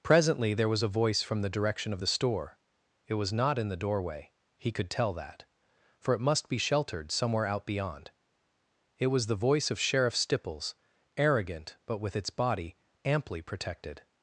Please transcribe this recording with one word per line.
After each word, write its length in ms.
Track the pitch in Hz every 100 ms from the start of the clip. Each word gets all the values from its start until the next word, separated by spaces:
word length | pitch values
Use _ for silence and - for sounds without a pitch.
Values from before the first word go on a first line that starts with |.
Presently 500 | - 170 160 156 110
there 160 | 107 110
was 140 | 110
a 40 | 110
voice 340 | 107 113 104
from 200 | - 107
the 80 | 101
direction 440 | 107 104 - 107
of 80 | 95
the 80 | 95
store. 500 | - 127 104 73 - _ _ _ _ _
It 80 |
was 180 | 107 98
not 260 | 110 135 131
in 100 | 107
the 80 | 90
doorway, 540 | 101 104 90 76 - _ _ _
he 140 | 120
could 200 | - 95
tell 220 | - 113
that; 300 | 85 71 - - _ _ _ _ _
for 160 | -
it 60 | 113
must 260 | 131 151 -
be 100 | 120
sheltered 540 | - 143 147 85 78
somewhere 340 | - 120 110
out 200 | 104 101
beyond. 460 | - 101 95 73 - _ _ _ _ _ _ _ _ _
It 100 | 131
was 200 | 131 110
the 80 |
voice 360 | 104 123 147 -
of 80 | 107
Sheriff 360 | - 135 123
Stipples, 600 | - - 131 92 76 - - _ _ _ -
arrogant, 600 | 147 127 92 80 80 -
but 140 | - 110
with 160 | 104
its 140 | 107 92
body 480 | - 123 101 85 - _ _
amply 360 | 139 151 - 85
protected. 640 | - 95 - 85 - 73 _ _